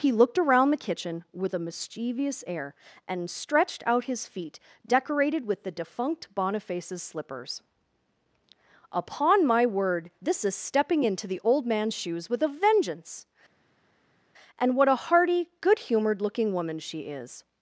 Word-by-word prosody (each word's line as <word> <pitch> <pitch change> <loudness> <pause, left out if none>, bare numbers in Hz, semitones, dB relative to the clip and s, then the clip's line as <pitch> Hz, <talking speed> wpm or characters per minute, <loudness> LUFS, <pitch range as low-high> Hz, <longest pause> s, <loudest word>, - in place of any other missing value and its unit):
He 285 -2 +4
looked 240 +6 +5
around 270 -4 +6
the 300 - -2
kitchen 170 -2 -5
with 190 +2 -5
a 180 - -1
mischievous 235 - -5
air, 150 -5 -6 0.3
and 180 -2 -5
stretched 305 - +1
out 240 +1 +2
his 245 -3 -4
feet 175 -6 -11 0.3
decorated 285 +3 +2
with 205 -2 -3
the 190 - -7
defunct 240 - -6
Boniface's 185 -3 -4
slippers. 155 -2 -9 1.3
"Upon 345 +5 +3
my 235 -2 +5
word, 190 -6 -1
this 335 - -1
is 195 -1 +1
stepping 290 +2 +1
into 210 -2 -1
the 190 -1 -5
old 245 +5 +3
man's 220 -1 0
shoes 170 -3 -6
with 240 +3 -2
a 310 - +4
vengeance! 400 +7 +1 1.3
And 250 +1 +2
what 280 0 +6
a 265 +4 +2
hearty, 350 0 +5
good 415 - +3
humored 215 -2 +2
looking 210 0 -1
woman 165 -3 -3
she 155 0 -8
is! 135 -4 -11
230 Hz, 150 wpm, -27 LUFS, 180-280 Hz, 1.3 s, around